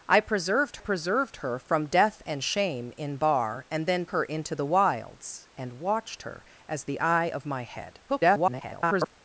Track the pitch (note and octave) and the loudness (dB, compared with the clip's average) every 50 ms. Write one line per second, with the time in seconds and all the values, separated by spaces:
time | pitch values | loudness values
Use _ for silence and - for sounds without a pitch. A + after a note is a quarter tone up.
0 | _ - F3 G#3+ G#3+ - A3 G3 D#3+ F3+ G3+ C4 D4 - - - - - G3+ F3 | _ 6 4 4 4 2 -2 -2 0 0 2 0 0 -2 -4 -12 -4 -4 -4 -2
1 | D3+ F3 G3+ C4 C#4 - - - - C3 A#2+ C3 - - E3+ D#3 D#3 C#3+ D3+ F3 | 0 0 0 0 -2 -4 -6 -6 -4 -4 -4 -4 -2 0 0 0 0 2 4 4
2 | G3+ G#3+ - - - F3 D3+ C#3 C3 - - G3+ G3+ F3+ C#3+ A#2+ A#2+ B2 - - | 4 4 2 -6 -8 -6 -6 -4 -4 -2 0 0 0 0 -2 -4 -8 -8 -8 -8
3 | D3+ C#3+ C#3+ C3 D#3 D#3 C#3+ C3 A#2 G#2+ A2+ C3 C3 - D#3+ D#3 D#3+ E3+ F3+ F3+ | -6 -6 -2 2 2 4 4 4 2 0 -4 -8 -8 -6 -4 -2 0 0 0 0
4 | F3 - - E3+ C#3+ - D3+ D#3 D3+ - D#3+ C#3+ C#3+ C#3+ E3+ F#3+ G3+ F3+ C3+ A2+ | -2 -2 -2 -2 -2 -2 -2 -6 -4 -4 -4 -4 -2 2 4 4 4 4 2 0
5 | G#2 - - - - - - - - _ _ - B2+ B2 A#2+ B2 D#3+ F#3+ G#3+ A3 | -6 -12 -16 -16 -16 -14 -14 -16 -18 _ _ -10 -10 -10 -10 -6 -2 -2 -2 -2
6 | - - - - - A#2 - - - - - - - - D#3 C#3+ - - C#3 - | -2 -8 -16 -12 -12 -12 -12 -12 -18 -20 -20 -20 -10 -8 -8 -6 -4 -6 -4 0
7 | - E3 E3+ E3 E3 E3+ - C#3+ - C#3+ C#3 B2+ A#2+ - - - - F2+ - - | 2 2 4 4 2 0 -2 -4 -4 -4 -6 -6 -6 -8 -12 -12 -14 -14 -18 -20
8 | - - C4+ C#4 E3 E3+ G3+ D3 E3+ F#3 - - - - - - - E3+ G3+ F#3 | -4 -4 0 4 6 6 6 6 4 2 2 -2 -8 -10 -6 -2 0 2 2 2
9 | - - - - | 0 -2 -6 -20